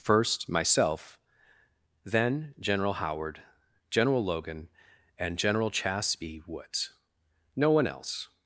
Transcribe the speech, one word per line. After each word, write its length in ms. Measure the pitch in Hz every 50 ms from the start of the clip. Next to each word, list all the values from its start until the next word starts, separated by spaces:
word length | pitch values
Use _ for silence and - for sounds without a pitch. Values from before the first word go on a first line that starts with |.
First, 480 | - - 107 110 117 - - - - -
myself; 680 | 87 82 80 - - 139 110 78 78 - - - - _ _ _ _ _ _ _ _ _ _ _ _ _ _ _ _ _ _
then 520 | 101 104 113 117 120 135 151 156 147 139 -
General 340 | - 104 101 98 98 101 98
Howard, 500 | - - 78 76 78 78 78 76 - - - _ _ _ _ _ _ _ _
General 340 | - 117 117 135 139 127 107
Logan, 440 | 92 85 82 80 82 80 80 80 - _ _ - - - _ _ _ _
and 220 | - 87 87 87
General 320 | 85 - 104 104 110 113 107
Chas. 460 | - - - 95 95 101 107 - -
B. 260 | - 80 80 80 78 78
Woods; 460 | 87 80 71 69 _ - - - - _ _ _ _ _ _ _ _ _ _ _ _ _
no 140 | 127 143 156
one 160 | 156 156 135
else. 440 | 85 69 65 - - - - - - _ _ _